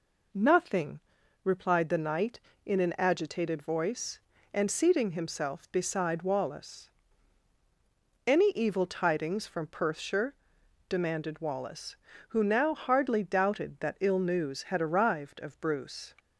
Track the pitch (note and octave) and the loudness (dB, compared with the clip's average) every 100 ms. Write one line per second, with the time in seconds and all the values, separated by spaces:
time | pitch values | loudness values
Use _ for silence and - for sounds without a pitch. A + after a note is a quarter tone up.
0 | _ _ _ G3 A#3 E4+ - F#3+ D3 C#3+ | _ _ _ 0 4 4 4 -4 -4 -10
1 | _ _ _ _ F#3+ F#3 - F3 E3 F3 | _ _ _ _ -2 -2 2 2 2 0
2 | D#3 D#3 A3+ - _ _ - F#3+ F3 - | 0 -2 -2 -4 _ _ -2 0 0 2
3 | F#3 F3 D#3+ - E3 D#3+ D3 D#3+ F3 B3 | 0 0 -2 -4 -4 -4 -2 -2 -2 -4
4 | - - _ _ _ G3+ G3+ - E4 F4+ | -10 -12 _ _ _ -2 0 2 4 4
5 | G#3+ E3 E3 - C#3+ D#3+ - F#3 F3 G3 | 0 -2 -6 -4 -4 -6 -4 -4 -2 -2
6 | F3 E3 F#3 G3+ D#3 D3 - - - _ | 0 -2 0 0 0 -6 -14 -18 -20 _
7 | _ _ _ _ _ _ _ _ _ _ | _ _ _ _ _ _ _ _ _ _
8 | _ _ - D4+ G#4 - A3+ F#3+ F3+ - | _ _ 2 6 6 4 0 2 -2 2
9 | F3+ D#3 D#3+ G#3 - F3 D#3 - D#3+ D#3 | 2 2 0 -4 -4 -8 -8 -2 -2 -2
10 | - F#3+ C4 _ _ _ _ _ _ F#3 | -2 0 -2 _ _ _ _ _ _ -2
11 | E3 D#3+ D#3 D3+ D#3 C3 B2+ - - - | 0 -2 -4 -6 -6 -4 -6 -10 -14 -16
12 | - - - A3 G#3 A3 D#4 D4+ - C4 | -20 -20 -4 0 2 4 2 0 2 2
13 | B3+ A3 F#3+ F#3 F#3+ G#3 D3 C#3+ D3+ - | 2 0 2 2 2 0 -8 -4 -6 0
14 | G3 F#3 F3+ F3+ C#3+ C3+ - F#3 D#3+ F3 | 0 2 0 0 -2 -6 -4 -2 2 2
15 | A3+ E3 C#3+ - D3 - D#3+ C#3+ - - | 2 0 -8 -12 -14 -6 -2 -2 -4 -12
16 | - _ _ | -14 _ _